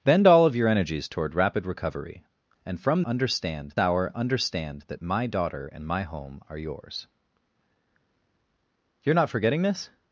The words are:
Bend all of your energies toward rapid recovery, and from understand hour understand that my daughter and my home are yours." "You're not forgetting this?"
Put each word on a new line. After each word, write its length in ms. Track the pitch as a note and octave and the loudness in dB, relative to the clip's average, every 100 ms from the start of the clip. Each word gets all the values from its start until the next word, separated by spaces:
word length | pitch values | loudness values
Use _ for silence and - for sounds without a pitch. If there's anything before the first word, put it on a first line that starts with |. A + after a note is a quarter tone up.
Bend 220 | - F3 | 4 6
all 220 | G3 E3+ E3 | 8 8 6
of 80 | |
your 120 | A#2+ A2+ | 4 2
energies 400 | G#2+ D#2+ D#2 - | 4 2 -4 -6
toward 280 | - D#2 | -6 -2
rapid 300 | D#2+ G2 G#2+ | 2 0 0
recovery, 580 | F#2 F2 E2 D2 C#2+ - _ _ _ _ | -6 -4 -6 -6 -12 -16 _ _ _ _
and 140 | - F2+ | -10 -4
from 240 | - E3+ D#3 | -2 0 -2
understand 680 | B2 B2+ - F2 D#2 C#2+ - | -2 -2 -2 -4 -6 -6 0
hour 320 | F#2 F2+ F#2 A#2 | 2 2 -2 -4
understand 680 | B2 - - F2 D2+ D2 - | -4 -2 -4 -6 -6 -10 -12
that 140 | D#2 | -10
my 260 | E2+ G2+ B2 | -4 -4 -2
daughter 400 | G2 E2+ D2 C2+ | -4 -4 -6 -12
and 180 | C#2+ D#2 | -12 -6
my 160 | F2+ | -6
home 400 | F2 D#2+ C#2 C2+ _ | -4 -10 -12 -16 _
are 80 | D#2 | -10
yours." 480 | D#2 C#2+ - - - _ _ _ _ _ _ _ _ _ _ _ _ _ _ _ _ _ _ _ | -10 -12 -14 -18 -18 _ _ _ _ _ _ _ _ _ _ _ _ _ _ _ _ _ _ _
"You're 100 | C#3 | 0
not 160 | E3 D3 | 2 2
forgetting 320 | A2+ A2 D3+ | 2 0 2
this?" 280 | F#3+ F#3+ - _ _ | 0 -2 -10 _ _